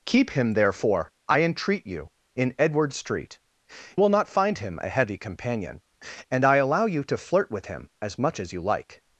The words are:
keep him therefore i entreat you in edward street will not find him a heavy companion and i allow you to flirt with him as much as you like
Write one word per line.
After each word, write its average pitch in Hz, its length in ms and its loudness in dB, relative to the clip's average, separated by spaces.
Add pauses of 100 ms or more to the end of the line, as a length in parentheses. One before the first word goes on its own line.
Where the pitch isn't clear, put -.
keep 254 260 4
him 120 220 2
therefore 101 580 2 (160)
i 139 140 4
entreat 170 440 0
you 82 240 -8 (260)
in 127 220 0
edward 151 360 2
street - 460 -6 (580)
will 202 120 6
not 202 180 2
find 202 300 0
him 92 240 -8
a 95 80 -6
heavy 101 280 0
companion 104 640 -6 (480)
and 131 140 2
i 139 140 6
allow 147 280 2
you 156 180 -2
to 127 140 -2
flirt - 320 0
with 101 160 -6
him 73 240 -12 (120)
as 104 160 -6
much 135 220 -2
as 90 120 -8
you 87 100 -8
like - 400 -4 (180)